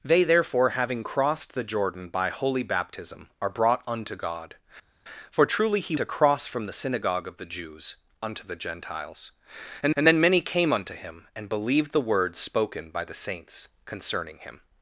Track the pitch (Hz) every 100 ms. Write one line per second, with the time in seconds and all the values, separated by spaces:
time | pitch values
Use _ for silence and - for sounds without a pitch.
0 | 135 170 160 170 160 127 127 123 123 123
1 | 107 - 135 156 - 131 113 107 98 90
2 | 90 92 92 - 135 131 107 95 87 -
3 | 85 92 87 _ 101 95 113 123 - 117
4 | 107 95 87 85 82 - _ - _ _
5 | - - - - 147 - 220 208 - 151
6 | 120 - 147 143 - 120 104 - 135 123
7 | 95 90 90 85 87 90 80 78 - -
8 | _ _ 110 107 95 85 90 85 - 80
9 | 76 82 - _ _ - - - 147 156
10 | 156 160 170 185 - 175 170 113 92 85
11 | 87 85 - 110 104 107 110 143 147 156
12 | 113 101 90 82 - 110 107 - 80 85
13 | 82 82 - 90 76 - - _ - 101
14 | - 95 80 78 62 62 _ _